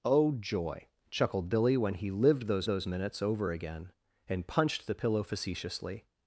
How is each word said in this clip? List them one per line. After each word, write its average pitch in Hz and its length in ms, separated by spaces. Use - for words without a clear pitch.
"Oh, 151 280
joy!" 101 560
chuckled 95 360
Billy 117 300
when 104 160
he 98 160
lived 120 380
those 98 200
those 98 200
minutes 92 380
over 104 300
again, 80 400
and 92 220
punched - 380
the 107 80
pillow 107 280
facetiously. 98 840